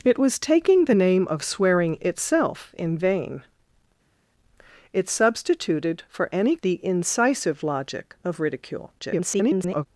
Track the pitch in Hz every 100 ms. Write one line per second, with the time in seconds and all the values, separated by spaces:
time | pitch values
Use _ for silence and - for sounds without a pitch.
0 | 254 247 269 - - 330 330 381 320 208
1 | 185 185 185 151 - - 190 180 170 156
2 | 185 170 - 330 240 - - - 170 165
3 | 185 190 - 135 - _ _ _ _ _
4 | _ _ _ _ _ _ - - _ 190
5 | 190 - 226 233 - 339 - 156 165 170
6 | - - 185 180 226 330 190 175 190 180
7 | 175 - 247 277 175 143 151 139 139 -
8 | - - 180 165 156 131 - - - _
9 | - 165 180 202 226 190 180 165 147